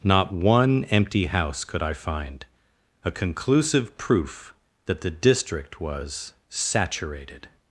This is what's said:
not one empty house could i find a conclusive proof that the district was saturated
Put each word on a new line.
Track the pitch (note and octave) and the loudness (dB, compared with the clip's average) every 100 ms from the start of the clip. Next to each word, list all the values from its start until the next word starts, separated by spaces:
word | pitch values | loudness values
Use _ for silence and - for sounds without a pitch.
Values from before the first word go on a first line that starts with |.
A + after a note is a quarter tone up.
not | F#2+ F#2+ F#2 | 6 4 4
one | F#2 F#2+ A#2 C3 C3 | 2 4 6 6 2
empty | C3+ G#2 G2 G2+ F2+ | 2 2 4 0 0
house | F#2+ D2+ C#2+ | 0 -2 -6
could | - F2 | -6 -4
i | D#2 | -4
find | D#2+ - D#2 C#2 C#2 - _ _ _ _ _ | -4 -6 -6 -8 -12 -18 _ _ _ _ _
a | F2+ | -8
conclusive | - F#2+ D#2+ - C#3+ D#3 C#3+ A2+ - | -4 -6 -4 2 2 2 0 -2 -12
proof | - G#2+ C#2+ - - _ _ _ - | 0 2 2 -10 -20 _ _ _ -8
that | F2+ | -4
the | F#2 | -6
district | D#2+ B2+ B2 - E2 C#2 - | 2 4 4 0 -8 -10 -8
was | D#2+ C#2+ C#2+ - - _ _ | -6 -6 -8 -12 -14 _ _
saturated | - - A2+ F2+ - D#2 D2 C#2 - - _ _ | -6 0 0 0 -4 -8 -8 -14 -20 -20 _ _